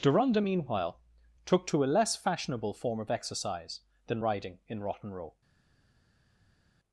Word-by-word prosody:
Deronda 215 - +6
meanwhile 185 - 0 0.4
took 180 0 +4
to 160 -6 +3
a 135 - +2
less 225 +9 +5
fashionable 120 - -2
form 115 -3 -3
of 110 - -7
exercise - - -3 0.3
than 120 -2 -2
riding 100 -5 -2
in 110 -3 -7
Rotten 100 0 -6
Row. 90 - -11
125 Hz, 130 wpm, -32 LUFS, -, 0.4 s, Deronda